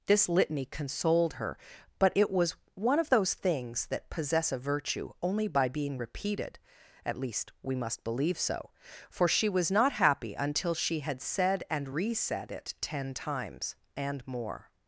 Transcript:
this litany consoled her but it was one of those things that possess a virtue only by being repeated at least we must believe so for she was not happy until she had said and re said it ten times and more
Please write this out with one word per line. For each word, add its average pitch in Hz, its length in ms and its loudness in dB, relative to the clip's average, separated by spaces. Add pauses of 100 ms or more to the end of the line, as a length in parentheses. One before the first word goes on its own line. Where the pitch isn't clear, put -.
this 208 200 4
litany 170 380 2
consoled 165 680 2
her 101 240 -4 (420)
but 190 160 6
it 202 160 4
was 175 240 2 (200)
one 247 260 2
of - 80 -2
those 208 260 4
things 123 520 -2
that - 220 -6
possess 160 440 0
a 127 60 -2
virtue 135 520 -4 (100)
only 208 260 0
by 139 200 2
being 143 320 -2
repeated - 640 -6 (480)
at 120 120 -4
least 127 340 -6 (100)
we 131 140 -2
must 120 260 -4
believe 139 340 0
so - 360 -4 (360)
for - 200 2
she - 200 2
was 180 220 0
not 233 220 4
happy 147 420 2
until 147 400 0
she 160 260 -2
had 135 220 -4
said 190 480 0
and 143 200 -2
re 185 260 -2
said 104 360 -4
it - 320 -8
ten 135 320 -4
times 123 640 -6 (200)
and 143 300 -4
more 120 460 -6 (160)